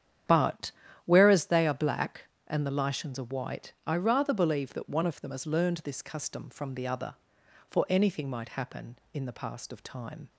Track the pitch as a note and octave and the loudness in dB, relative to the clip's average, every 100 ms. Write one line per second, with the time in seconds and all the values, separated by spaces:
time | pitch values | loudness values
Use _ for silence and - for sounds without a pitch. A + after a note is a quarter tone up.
0 | _ _ - E3 C3+ - - _ - - | _ _ 4 4 4 -2 -14 _ -20 -14
1 | - F3 G3+ F#3+ - E3+ E3 C#3 D3+ B2+ | 6 8 10 6 4 2 2 0 -2 0
2 | C#3 - - _ _ D3 C#3+ C#3 C#3 C#3 | -4 -6 -20 _ _ -2 0 -2 -2 -4
3 | D3 C3+ A#2+ C3+ B2 - - _ - E3+ | -6 -8 -6 -6 -6 -8 -12 _ -4 0
4 | G3 B3+ C#4+ G#3 E3 D3 C3+ - - C#3+ | 2 2 0 2 2 2 -2 -8 -4 0
5 | F3 - - C3+ D#3 D#3+ F3 F3 - C3+ | 0 -4 -10 -8 -2 0 0 -2 -6 -10
6 | - D3+ - B2 B2 - C#3 B2+ B2+ B2+ | -10 -10 -8 -8 -10 -10 -8 -6 -4 -4
7 | C3 - _ _ _ - _ F3 - F#3 | -6 -12 _ _ _ -20 _ -2 2 4
8 | G3+ - C#3+ B2 A#2 - B2 - A2+ B2 | 2 0 -6 -6 -6 -6 -6 -8 -12 -16
9 | _ D3 C3 - A#2+ A#2 - A#2+ - C3 | _ -6 -6 -6 -8 -8 -12 -12 -10 -10
10 | A#2 - - | -10 -12 -16